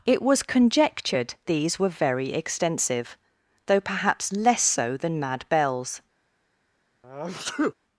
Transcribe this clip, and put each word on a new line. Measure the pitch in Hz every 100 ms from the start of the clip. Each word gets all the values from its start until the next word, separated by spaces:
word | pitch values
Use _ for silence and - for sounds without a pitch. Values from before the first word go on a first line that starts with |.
It | - 254
was | 247 269
conjectured | - 254 240 302 302 - - 131 120 - -
these | 156 160 -
were | 190
very | 160 147 127 135
extensive, | 151 - - 170 151 - 123 120 - _ _ _ _ -
though | 196
perhaps | 196 196 - - -
less | 196 226 233
so | - - 117 135
than | 170 160
Mad | 135 131 -
Bell's. | 160 139 127 127 - _ _ _ _ _ _ _ _ _ _ 123 139 170 165 - - 302 _ _